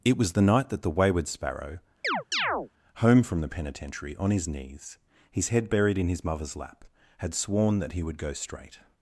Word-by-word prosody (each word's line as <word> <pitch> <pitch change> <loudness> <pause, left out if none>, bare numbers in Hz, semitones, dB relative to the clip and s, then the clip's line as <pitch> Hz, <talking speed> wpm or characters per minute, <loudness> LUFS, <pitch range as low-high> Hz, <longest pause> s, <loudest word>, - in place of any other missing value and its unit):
It 125 +1 +5
was 115 -9 +1
the 105 - +3
night 125 +7 +5
that 105 - -5
the - - -1
wayward 90 -1 +3
Sparrow, - - -6 1.2
home 120 +1 +7
from 90 -7 -3
the 75 - -4
penitentiary, 75 -2 -9
on 95 +6 -1
his 100 -5 +1
knees, 70 -2 -11 0.3
his - - -1
head 115 -1 +1
buried 105 -2 +3
in 90 -2 0
his 90 -2 -3
mother's 80 -2 -5
lap, - - -13 0.3
had 90 -2 -6
sworn 105 +1 +2
that 85 - -6
he 85 -1 -4
would 80 -1 -7
go 75 -2 -5
straight. - - -10
95 Hz, 195 wpm, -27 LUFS, 80-105 Hz, 1.2 s, home